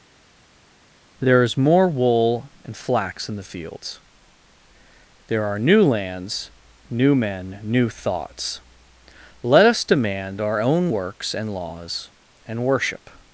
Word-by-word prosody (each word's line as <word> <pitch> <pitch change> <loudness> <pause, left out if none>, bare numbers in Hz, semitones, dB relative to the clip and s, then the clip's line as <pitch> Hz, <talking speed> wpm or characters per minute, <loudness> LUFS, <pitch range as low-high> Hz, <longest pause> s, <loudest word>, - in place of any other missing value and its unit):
There 125 -1 +5
is 120 0 +1
more 170 +7 +5
wool 120 -2 +1
and 110 - -13
flax 110 -7 -3
in 110 - -8
the 100 - -11
fields. - - -11 1.3
There 110 -2 -1
are 100 0 -3
new 175 - +5
lands, 95 - -2 0.4
new 135 +4 +3
men, 95 -5 -3
new 120 +2 +1
thoughts. - - -5 0.8
Let 135 - +7
us 235 -1 +5
demand 95 -5 -1
our 105 0 -1
own 170 +9 +1
works 90 +1 -4
and 105 -1 -6
laws 85 -1 -8 0.4
and 115 +2 -5
worship. 135 0 -1
115 Hz, 120 wpm, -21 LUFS, 100-130 Hz, 1.3 s, Let